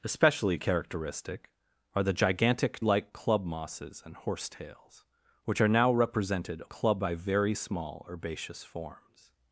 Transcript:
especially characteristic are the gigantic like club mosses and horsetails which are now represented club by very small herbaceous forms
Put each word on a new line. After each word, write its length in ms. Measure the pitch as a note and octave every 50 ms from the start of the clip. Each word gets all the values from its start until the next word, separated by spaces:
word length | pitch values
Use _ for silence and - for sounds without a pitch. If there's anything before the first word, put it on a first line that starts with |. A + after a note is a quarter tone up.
| -
especially 540 | - - - - D#3 - - A#2 G2 F2+
characteristic 920 | D#2+ - G2+ F#2 E2+ D2+ _ - E2 D#2 D2+ - - - - - - - _ _ _ _ _ _ _ _ _ _
are 100 | G2+ F#2+
the 100 | G2 F#2+
gigantic 680 | - A2 F#2+ F#2+ - A2 A#2+ B2 - - - - -
like 320 | A2+ G#2+ G2+ G#2 - _
club 320 | - - - A#2+ A2 G#2 F#2+
mosses 580 | E2+ E2 D#2+ D#2 D2 - - D2 D2+ - - -
and 100 | E2 -
horsetails 880 | - - A2 F#2+ - - - - - D#2+ D2+ - - _ _ - - _ _ _ _ _ _ _ _ _
which 160 | - G#2+ -
are 80 | A2
now 240 | G#2 A2 A#2 A#2+ B2+
represented 720 | B2 A#2 A#2 A2+ - A2+ G2 F#2 G2+ F2+ F2 - E2+ D#2+ E2 -
club 320 | - - - A2+ G#2
by 180 | G2 G2 F2 E2+
very 400 | E2+ F2+ G2+ F#2+ G2+ G2+ G#2
small 540 | G#2+ - - - G2+ F2 E2 D2+ D#2 D#2 -
herbaceous 560 | - F2+ E2+ E2+ E2+ D#2+ - - - - - -
forms 680 | - _ E2 E2 D#2 - - _ _ _ _ - _ _ _ _ _